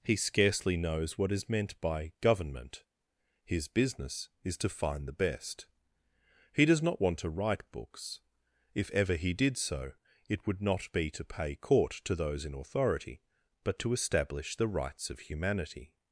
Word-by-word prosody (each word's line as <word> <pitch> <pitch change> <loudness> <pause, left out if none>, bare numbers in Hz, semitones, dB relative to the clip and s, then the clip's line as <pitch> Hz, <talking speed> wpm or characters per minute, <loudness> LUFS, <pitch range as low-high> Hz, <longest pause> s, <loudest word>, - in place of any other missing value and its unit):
He 115 - +4
scarcely 100 -2 +4
knows 80 -1 -2
what 100 0 +1
is 100 +2 -2
meant 105 -5 -1
by 80 0 -3
government; 80 - +1 0.6
his 85 -4 -2
business 115 - 0
is - - -3
to - - 0
find 70 -1 -3
the 70 +1 -11
best; - - -2 0.9
he 145 - +9
does 160 0 +7
not 170 -7 +1
want 90 -4 +3
to 85 - -3
write 100 +5 -1
books; - - -9 0.6
if - - -1
ever 100 -3 +3
he 90 +2 -1
did 135 +6 +3
so, 65 -2 -2 0.3
it - - -3
would 105 -1 -2
not 100 -2 +1
be 80 -2 +1
to - - -8
pay 75 -3 -5
court - - +5
to - - 0
those 75 -4 -3
in 75 -3 -8
authority, 65 - -1 0.4
but - - -2
to 120 - 0
establish 75 - 0
the 115 - +1
rights 100 - -3
of - - -9
humanity. 90 +3 -4
90 Hz, 170 wpm, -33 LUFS, 75-105 Hz, 0.9 s, he